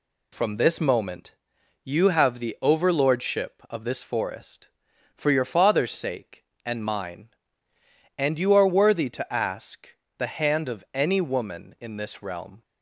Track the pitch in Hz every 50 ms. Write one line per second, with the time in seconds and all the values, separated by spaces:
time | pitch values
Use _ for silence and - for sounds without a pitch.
0 | _ _ _ _ _ _ - - 120 107 107 107 120 165 165 - 160 143 127 117
1 | 101 95 90 - _ - _ _ _ _ _ _ _ _ _ _ _ 131 139 160
2 | 185 196 170 165 143 131 120 120 120 117 - _ 127 139 156 156 170 185 175 151
3 | 135 135 127 117 - - - 110 90 - _ _ - _ - 113 110 117 131 -
4 | - - - 113 104 90 82 - - - - - - _ _ _ _ _ _ _
5 | _ _ _ _ - 147 139 135 127 - - 170 185 208 202 165 127 113 - -
6 | - 104 90 98 - _ - _ _ _ _ _ _ 120 120 117 107 107 107 104
7 | 92 87 87 - 113 117 _ _ _ _ _ _ _ _ _ _ _ _ _ _
8 | _ _ _ - 139 147 160 147 180 196 196 202 196 190 175 190 208 214 208 170
9 | 151 123 - - 120 - 127 117 107 98 95 104 - - - _ - - _ _
10 | _ _ _ _ 127 117 - - 156 147 151 160 160 131 117 101 - _ - 135
11 | 143 170 190 196 175 135 131 127 113 101 87 87 95 101 - _ 117 113 107 104
12 | 107 101 - - 104 98 90 87 90 95 98 110 _ _ _ _